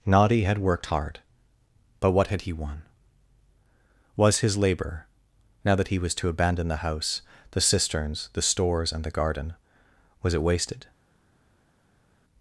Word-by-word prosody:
Noddy 105 Hz, +2 st, +5 dB
had 105 Hz, +2 st, +1 dB
worked 95 Hz, -3 st, 0 dB
hard; 75 Hz, -2 st, -4 dB, 0.8 s
but 95 Hz, -, +4 dB
what 95 Hz, +1 st, +4 dB
had 100 Hz, -3 st, -3 dB
he 90 Hz, -5 st, -7 dB
won? 75 Hz, 0 st, -10 dB, 1.3 s
Was 105 Hz, 0 st, +5 dB
his 110 Hz, -3 st, +2 dB
labor, 95 Hz, -4 st, -1 dB, 0.6 s
now 100 Hz, -1 st, +5 dB
that 95 Hz, -, -1 dB
he 95 Hz, -, 0 dB
was 90 Hz, -2 st, -1 dB
to 90 Hz, -, -1 dB
abandon 85 Hz, 0 st, 0 dB
the 80 Hz, +1 st, -4 dB
house, 80 Hz, -1 st, -2 dB, 0.3 s
the -, -, -2 dB
cisterns, 75 Hz, -1 st, +2 dB
the -, -, -5 dB
stores, 85 Hz, -3 st, +2 dB
and 80 Hz, 0 st, -7 dB
the 80 Hz, -, -6 dB
garden, 80 Hz, +1 st, -3 dB, 0.7 s
was 90 Hz, -1 st, 0 dB
it 80 Hz, -, 0 dB
wasted? 85 Hz, +1 st, -1 dB
85 Hz, 145 wpm, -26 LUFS, 80-95 Hz, 1.3 s, Noddy